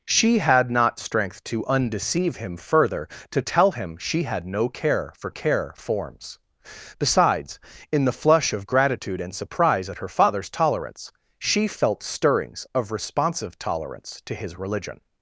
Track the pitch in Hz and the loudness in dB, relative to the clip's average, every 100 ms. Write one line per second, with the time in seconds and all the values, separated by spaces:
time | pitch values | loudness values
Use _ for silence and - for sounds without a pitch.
0 | - - 226 233 151 127 123 120 117 - | 0 2 4 4 6 4 4 4 2 0
1 | - 110 98 - - 113 - 135 123 104 | -2 -2 -2 -6 -6 -4 0 2 2 -2
2 | - 170 180 - 104 87 - 160 127 87 | -2 0 -2 -4 -8 -8 2 2 4 0
3 | 78 - - 139 - 165 190 135 90 80 | -6 -14 -2 -2 0 4 4 2 -8 -8
4 | - 160 131 101 87 101 123 - 156 113 | -4 -2 -2 -4 -4 -2 -2 0 0 0
5 | 73 - 98 - 156 120 71 - - 104 | -2 -8 -10 -4 -2 0 -2 -10 -4 -4
6 | 78 58 - - _ _ - - - - | -4 -12 -18 -18 _ _ -20 -20 -20 -4
7 | 139 - 160 113 - - - - - 151 | 0 4 4 2 -4 -16 -20 -20 -2 2
8 | 131 - 151 160 - 107 98 131 135 123 | 2 2 6 6 4 -4 0 2 2 0
9 | - 92 87 - 98 - 165 104 95 90 | -4 -6 -6 -8 -8 2 2 2 -2 -8
10 | 95 - 196 101 87 - 160 104 65 - | -6 2 2 2 -6 0 0 0 -4 -12
11 | - _ _ _ - 208 214 - 123 101 | -20 _ _ _ -2 0 0 0 0 0
12 | - - 151 120 64 - - 131 104 107 | -6 0 2 2 -2 -12 -4 -4 -2 -6
13 | - - 156 151 98 - 107 82 73 64 | -4 -2 -2 -2 -10 -6 -4 -4 -6 -10
14 | - - - - 87 78 98 104 - - | -14 -18 -10 -8 -8 -8 -4 -4 -6 -14
15 | _ _ | _ _